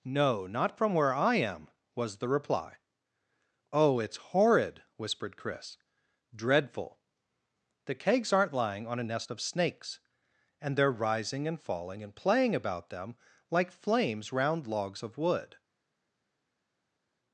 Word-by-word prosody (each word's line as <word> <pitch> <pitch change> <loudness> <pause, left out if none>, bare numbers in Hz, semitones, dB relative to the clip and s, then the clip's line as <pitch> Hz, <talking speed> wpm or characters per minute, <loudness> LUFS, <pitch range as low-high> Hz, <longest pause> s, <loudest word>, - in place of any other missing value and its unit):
"No, 130 -7 +1
not 130 - -1
from 220 -4 +2
where 145 -5 +4
I 230 - +4
am," 90 - -1 0.3
was 115 -4 -4
the 125 - -4
reply. 145 +3 -1 0.9
"Oh, 145 -4 +5
it's 110 -2 -4
horrid," 230 - +4
whispered - - -5
Chris; - - -9 0.6
"dreadful! - - +1 0.9
The - - -4
kegs 230 -5 +2
aren't 195 -5 +5
lying 115 -3 -2
on 120 +1 -4
a - - -3
nest 115 0 -5
of 120 -2 -8
snakes, 170 +5 -2 0.6
and 140 -2 -3
they're 140 0 +5
rising 110 +5 -2
and 160 -1 -4
falling 95 - -7
and 100 -1 -14
playing 220 - +3
about 85 -1 -4
them 95 +7 -10 0.4
like 180 +1 +2
flames 180 - -1
round 145 +3 +1
logs 100 -1 -4
of 115 +1 -10
wood." 170 +4 -1
130 Hz, 135 wpm, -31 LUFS, 110-175 Hz, 0.9 s, Oh